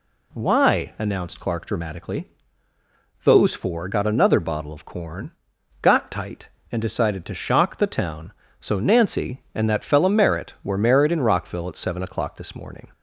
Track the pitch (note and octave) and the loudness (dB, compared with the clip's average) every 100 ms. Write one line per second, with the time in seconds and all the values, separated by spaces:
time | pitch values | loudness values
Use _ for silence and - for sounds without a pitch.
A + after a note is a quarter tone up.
0 | _ _ _ A2+ C3 A#3+ C4+ F#2+ - - | _ _ _ -6 0 2 4 2 -2 -4
1 | G#2+ G2 F2 - - E2+ - F#2+ E2 E2 | -2 -2 -4 -4 -4 -4 -4 -4 -4 -8
2 | - A2 F3+ _ _ _ _ _ _ _ | -6 -6 -8 _ _ _ _ _ _ _
3 | _ _ - - G3+ - G2 E2+ F#2+ G#2+ | _ _ 6 6 6 0 -4 -4 -2 0
4 | G#2 A2 G3+ B2+ E2 D#2 D2+ D2+ - F2+ | 2 4 4 4 0 -4 -6 -10 -10 -10
5 | E2 F2 C#3 _ _ _ _ _ E3+ B3+ | -8 -8 -10 _ _ _ _ _ 2 2
6 | - G#3 F#3+ - - _ _ A#2 A2 - | 0 -8 -8 -12 -18 _ _ -4 -2 0
7 | A2 F#2+ F2 F#2 - B2+ F3+ - G3+ - | 0 0 -8 -10 0 2 2 -2 -2 -2
8 | F2 D#2 D#2+ _ _ _ - G2 A#2+ A#3+ | -4 -6 -12 _ _ _ -4 -2 2 4
9 | G3+ - D2+ B2+ _ - A2 G#2+ - D3 | 4 0 -4 -8 _ -2 0 0 2 2
10 | F#3 G#3+ D3+ E2+ - - - G2 A2 C3+ | 4 2 2 0 -6 -12 -6 0 4 4
11 | D3+ E3 A#2+ F#2 - F2+ F2 - F#2 F2 | 4 2 2 0 -2 -6 -6 -4 -4 -4
12 | F2+ - D2 - - F2 F2 - - _ | -4 -4 -6 -6 -12 -12 -12 -14 -18 _